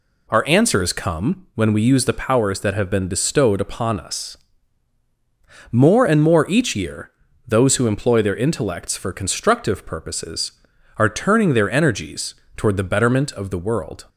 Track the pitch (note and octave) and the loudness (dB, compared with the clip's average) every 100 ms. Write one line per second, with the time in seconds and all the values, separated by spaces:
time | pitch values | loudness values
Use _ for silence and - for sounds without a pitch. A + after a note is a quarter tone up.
0 | _ _ _ A2+ C3+ F3+ A#3 G#2 F2+ - | _ _ _ 0 4 2 4 0 0 -4
1 | G#2+ D#2+ A#2 F#3 - - A2 G#2+ A2+ C3+ | -6 -2 -4 -4 -8 0 2 2 4 4
2 | A#2 - - C3 G2+ F#2+ G#2+ G2 F#2+ G2+ | 2 -4 0 0 0 -2 -2 -2 -2 -2
3 | F#2 F2+ - - B2+ G2 G2 - A#2 G2 | -2 -4 -2 2 2 2 -4 -4 -4 -4
4 | - - - - _ _ _ _ _ _ | -6 -12 -12 -18 _ _ _ _ _ _
5 | _ _ _ _ _ - - A2+ C#3+ A3 | _ _ _ _ _ -20 -2 4 6 6
6 | A3+ D3+ D#3 E3+ C#3 G#3 B3+ G#2 E2+ D2+ | 4 4 4 4 4 0 0 -6 -6 -10
7 | - _ _ _ - A2 C3+ - A#2+ G#2 | -16 _ _ _ 0 2 4 2 0 0
8 | B2+ A#2 G#2 G2 C3+ D#3+ G#2 E2+ - - | 2 2 2 0 -2 -2 -4 -6 -8 -8
9 | F#2+ - F#2+ - - A#3 - F#2+ - E2 | -8 -6 -6 -2 -2 -2 -2 -6 -6 -12
10 | D#2+ - E2 - - _ _ _ _ - | -10 -12 -10 -10 -10 _ _ _ _ 0
11 | G#2+ - - A3 G3 A#2 G2+ B2 D#3+ F#2 | 0 0 0 2 4 2 2 2 0 0
12 | D2+ - - - _ - A2 G2 F#2 G#2 | -8 -10 -12 -14 _ -2 0 0 -2 0
13 | A#2 C3 C#3+ - G2 F#2 F#2+ A2+ D2+ - | 2 2 -2 -6 -8 -6 -4 -6 -6 -16
14 | - | -20